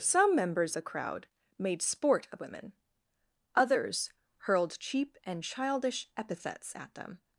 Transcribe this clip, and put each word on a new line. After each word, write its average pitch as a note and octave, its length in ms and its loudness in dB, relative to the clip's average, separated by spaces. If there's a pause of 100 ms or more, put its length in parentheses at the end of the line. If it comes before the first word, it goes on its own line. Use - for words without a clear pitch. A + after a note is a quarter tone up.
Some F#4+ 340 6
members F3 400 2
the E3 100 -4
crowd - 460 -8 (300)
made F#3 220 -2
sport - 520 2
of - 80 -14
women. - 380 -14 (800)
Others B3 560 2 (280)
hurled F3 400 2
cheap - 440 -2
and E3+ 200 -6
childish C4 720 -4
epithets - 560 -8
at - 220 -14
them. - 240 -12 (200)